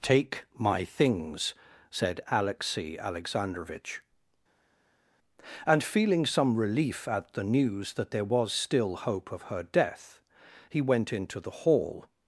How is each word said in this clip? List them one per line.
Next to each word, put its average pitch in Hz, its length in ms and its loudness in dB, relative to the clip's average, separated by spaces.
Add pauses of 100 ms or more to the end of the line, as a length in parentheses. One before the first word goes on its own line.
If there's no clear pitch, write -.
"Take - 520 2
my 98 320 0
things," 87 680 0 (360)
said - 400 -2
Alexey 101 680 -2
Alexandrovitch, 87 1040 -6 (1600)
and 156 180 4
feeling 202 420 4
some 131 300 2
relief 110 520 0
at 104 260 -4
the 107 100 -4
news 104 500 0
that - 180 -4
there 104 140 -2
was 113 260 2
still 107 460 0
hope 95 340 -4
of - 120 -10
her 90 200 -6
death, - 580 -2 (480)
he 151 120 -2
went 123 300 2
into 95 280 -6
the 110 100 -10
hall. 113 560 0 (220)